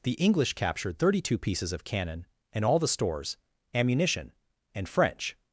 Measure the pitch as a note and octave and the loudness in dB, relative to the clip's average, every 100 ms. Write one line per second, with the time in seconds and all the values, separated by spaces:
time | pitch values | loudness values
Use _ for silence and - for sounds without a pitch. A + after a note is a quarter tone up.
0 | - - F#3 F#3+ B2+ - F#2 - G2 E2+ | -2 2 4 4 2 0 -2 -2 -6 0
1 | E3+ G3+ - A2+ - F2+ F2+ F2 - G2+ | 2 2 0 -2 0 -2 -4 -6 -4 -4
2 | E2+ E2 F2+ _ _ A2 G#2+ D#3+ D#3+ - | -4 -8 -12 _ _ -2 2 2 0 0
3 | G2+ D2+ C#2 - _ _ _ A#2+ B2 B2 | -2 -2 -8 -12 _ _ _ 0 2 2
4 | F3 - D#2 _ _ _ _ G2+ F#2+ - | 0 -2 -8 _ _ _ _ -8 -2 2
5 | B2 - - - _ | 2 0 -10 -10 _